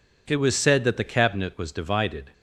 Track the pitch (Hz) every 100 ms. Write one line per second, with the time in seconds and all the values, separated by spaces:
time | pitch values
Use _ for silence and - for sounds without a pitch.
0 | _ _ - 147 139 - 147 139 120 110
1 | 107 127 113 98 92 - 82 - 80 104
2 | 107 73 67 _